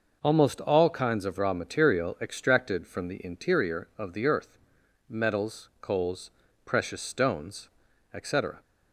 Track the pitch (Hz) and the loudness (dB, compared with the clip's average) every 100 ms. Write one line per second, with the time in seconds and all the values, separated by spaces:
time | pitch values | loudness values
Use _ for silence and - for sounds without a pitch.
0 | _ _ 147 156 135 - - 147 165 - | _ _ 2 6 4 2 4 6 6 2
1 | 127 113 98 87 98 90 82 - 156 90 | -2 0 -2 0 0 0 -4 2 4 4
2 | 85 - 113 - - 127 - 90 - - | -2 -6 -10 -4 2 2 2 -6 -4 -8
3 | 87 98 92 87 - 180 92 82 110 - | -8 -8 -10 -8 0 0 0 -4 -10 -12
4 | 101 95 131 127 - _ _ _ _ _ | -8 -2 0 -2 -4 _ _ _ _ _
5 | _ 110 110 104 107 - - _ - 98 | _ 0 0 2 -2 -8 -20 _ -2 0
6 | 90 92 - _ _ _ - 113 - 98 | 0 -4 -14 _ _ _ -2 -2 -2 -10
7 | - - 131 85 82 - - _ _ _ | -10 0 0 0 -8 -14 -18 _ _ _
8 | _ - - 147 90 - _ _ _ | _ -14 -2 -2 -2 -10 _ _ _